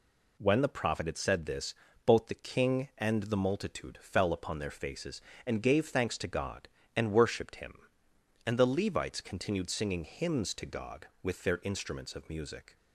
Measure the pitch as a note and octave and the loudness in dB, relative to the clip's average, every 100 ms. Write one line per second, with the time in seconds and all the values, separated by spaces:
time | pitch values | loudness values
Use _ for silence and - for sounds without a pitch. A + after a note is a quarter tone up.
0 | _ _ _ _ G2+ G#2+ C#3 - F2 D#2 | _ _ _ _ 4 4 2 0 0 0
1 | D#2+ - - F#2+ D2 C#2 - - - _ | -2 -2 0 0 0 -6 -6 -12 -20 _
2 | - A2+ - - - - B2+ C3 C#3 - | 6 6 6 -10 -4 0 2 0 -4 -4
3 | G#2+ A2 G#2 G#2 F#2+ G2+ F#2 - - - | 0 0 0 0 0 0 -6 -10 -14 -16
4 | - G#2+ F2+ E2+ - D#2 C#2+ - C#2+ C#2 | -2 2 2 0 -4 -6 -6 -8 -10 -8
5 | - - - - - A2+ A#2+ D3+ D#3 C3+ | -12 -14 -18 -12 -4 0 4 2 2 0
6 | A#2+ - F#2+ E2 C2+ A1+ - _ _ - | 0 -4 -4 -4 -4 -10 -18 _ _ -2
7 | A2+ G#2 A#2 - - - - - - _ | 4 6 4 2 -10 -12 -14 -16 -20 _
8 | _ _ _ _ - A#2+ B2+ C#3 G#3+ D3 | _ _ _ _ -2 4 4 4 0 0
9 | C#2 - - F2+ - G2 F2+ - G#2 F2+ | -2 -6 -8 -8 -2 -2 -2 -2 -2 -2
10 | D#2+ - F3 D3 F#2 - C#2 - B1+ - | -6 -6 -2 0 -2 -6 -8 -10 -10 -14
11 | - _ F#2 - G2 F2 G2 G2 - C#2 | -18 _ -6 -2 -2 -2 -2 -6 -6 -8
12 | C2 - - D#2+ D2 B1 - _ _ | -8 -12 -10 -8 -8 -12 -16 _ _